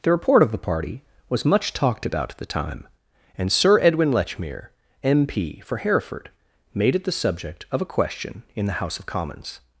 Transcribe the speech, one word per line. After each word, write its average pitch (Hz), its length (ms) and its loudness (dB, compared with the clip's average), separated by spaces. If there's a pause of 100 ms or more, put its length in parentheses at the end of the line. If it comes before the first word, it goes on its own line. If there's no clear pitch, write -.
The 165 80 4
report 202 300 6
of 117 100 4
the 110 60 -2
party 82 460 -4 (260)
was 123 160 -2
much 185 280 2
talked 123 320 0
about 76 260 -4
at - 80 -18
the - 60 -8
time, - 420 -6 (500)
and 92 140 -2
Sir 202 280 4
Edwin 160 320 4
Lechmere, 85 580 -2 (340)
M 143 240 4
P 87 340 -4
for - 160 -6
Hereford, - 520 -2 (440)
made 110 220 2
it 180 80 -2
the 185 80 -4
subject 82 600 -4
of 135 100 -2
a 180 100 -6
question - 520 -4 (120)
in 101 100 -2
the 95 140 -4
House 85 200 -6
of - 60 -14
Commons. - 560 -8 (200)